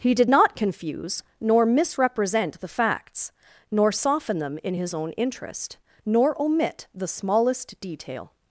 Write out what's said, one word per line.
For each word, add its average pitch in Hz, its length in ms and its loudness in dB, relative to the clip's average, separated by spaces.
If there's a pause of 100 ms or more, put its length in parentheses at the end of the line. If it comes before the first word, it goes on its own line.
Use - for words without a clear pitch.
He 247 140 4
did 240 160 4
not 294 260 4
confuse 175 680 -4 (180)
nor 226 240 4
misrepresent 226 960 0
the 185 80 -10
facts, - 640 -4 (360)
nor 208 220 4
soften 277 480 -2
them 143 240 -4
in 185 120 -2
his 180 200 -4
own 160 200 -4
interest, - 680 -6 (260)
nor 233 340 2
omit 311 540 0
the 190 140 -6
smallest 226 760 -2
detail. 151 500 -10 (200)